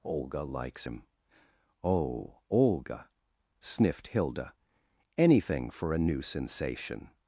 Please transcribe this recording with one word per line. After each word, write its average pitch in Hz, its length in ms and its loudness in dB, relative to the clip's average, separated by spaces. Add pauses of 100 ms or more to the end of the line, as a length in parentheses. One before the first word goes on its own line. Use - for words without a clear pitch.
"Olga 73 380 -6
likes 65 440 -8
him" 60 240 -12 (760)
"Oh, 78 560 -2 (100)
Olga" 85 600 2 (520)
sniffed - 460 0
Hilda. 69 460 -2 (640)
"Anything 95 540 4
for 80 220 -4
a 80 60 0
new 80 240 2
sensation. 62 880 -6 (160)